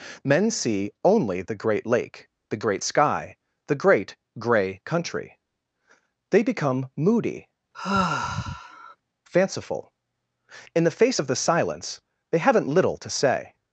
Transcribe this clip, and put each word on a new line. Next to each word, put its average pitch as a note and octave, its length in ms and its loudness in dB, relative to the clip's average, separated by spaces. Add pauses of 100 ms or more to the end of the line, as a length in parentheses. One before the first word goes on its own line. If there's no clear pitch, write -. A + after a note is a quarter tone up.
(240)
Men E3 280 2
see G#2 400 -2 (120)
only C#3 380 2
the G#2+ 140 -8
great G#2 300 -2
lake, A2 420 -4 (200)
the - 80 -6
great G#2 280 -2
sky, G#2+ 540 0 (300)
the D3+ 100 0
great C#3 400 2 (220)
gray G2+ 460 0
country. - 540 -6 (920)
They G#3 120 4
become C3+ 540 -2
moody, D#3 520 0 (1800)
fanciful. - 680 -2 (840)
In E3 100 2
the E3 80 4
face A#3+ 280 2
of D3+ 100 -2
the C3 80 0
silence G2+ 680 -2 (300)
they E3 80 2
haven't G#3 280 4
little C3 300 2
to - 120 -14
say. G2+ 440 -2 (200)